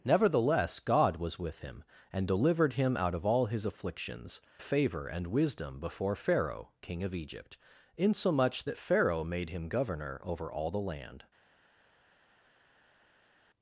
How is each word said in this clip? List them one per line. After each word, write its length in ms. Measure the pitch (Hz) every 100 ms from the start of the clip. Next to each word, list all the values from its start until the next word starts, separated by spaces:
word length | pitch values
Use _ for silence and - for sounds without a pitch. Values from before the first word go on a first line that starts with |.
Nevertheless 760 | 120 180 208 139 123 156 82 -
God 380 | - 147 123 80
was 200 | 82 -
with 220 | 82 -
him, 220 | 73 62 - - -
and 160 | 95 95
delivered 460 | 95 147 165 151
him 240 | 139 131 127
out 160 | 90
of 120 | 87
all 200 | 101 123
his 200 | 113 113
afflictions, 760 | 101 - 90 - - 60 - - _ -
favor 500 | - 143 135 82 69
and 200 | 82 87
wisdom 520 | 120 156 - 73 67
before 360 | 82 - 98 101
Pharaoh, 560 | - 165 76 53 - _
King 220 | - 85
of 100 | 95
Egypt, 440 | 90 73 53 - - - - _ -
insomuch 680 | 196 202 190 143 127 -
that 140 | - -
Pharaoh 460 | - 190 135 82
made 260 | 80 87 85
him 200 | 87 82
governor 500 | 113 123 78 71 67
over 280 | - 87 80
all 200 | 78 80
the 80 | 104
land. 460 | 98 - 64 - - _ _ _ _ _ _ _ _ _ _ _ _ _ _ _ _ _ _ _ _ _ _ _